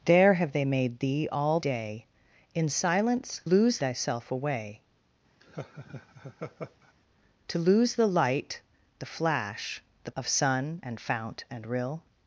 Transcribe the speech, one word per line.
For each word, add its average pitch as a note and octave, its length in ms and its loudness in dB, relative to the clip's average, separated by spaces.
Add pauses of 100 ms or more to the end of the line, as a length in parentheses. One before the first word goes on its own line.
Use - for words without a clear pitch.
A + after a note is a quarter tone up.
There F#3 300 8
have E3 180 -2
they C#3+ 120 0
made C3 340 0
thee C#3 320 -2
all D3+ 280 0
day A#2 480 -4 (480)
In D#3+ 140 0
silence G#3 760 -2
lose G#3 380 4
thyself B2 500 -4
away, B2+ 520 -4 (2750)
To E3+ 100 -4
lose G3+ 380 4
the A3+ 100 4
light, D3 560 0 (360)
the C3 80 -12
flash, B2+ 760 -4 (220)
the C3+ 120 -8
Of C3 120 -6
sun, C#3+ 560 0
and A#2 180 -8
fount, A2+ 480 -6
and A2+ 160 -12
rill? B2 380 -4 (240)